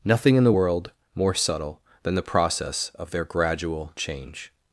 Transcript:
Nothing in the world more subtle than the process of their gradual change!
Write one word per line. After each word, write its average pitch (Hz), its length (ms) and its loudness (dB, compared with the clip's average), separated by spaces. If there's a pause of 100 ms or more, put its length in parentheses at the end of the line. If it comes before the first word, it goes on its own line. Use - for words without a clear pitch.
Nothing 113 320 4
in 127 80 6
the 120 80 6
world 90 420 2 (240)
more 92 200 0
subtle - 460 -4 (220)
than 87 120 -2
the 92 80 0
process - 720 -2
of - 160 -12
their 82 140 -4
gradual 82 720 -2
change! 69 560 -12 (200)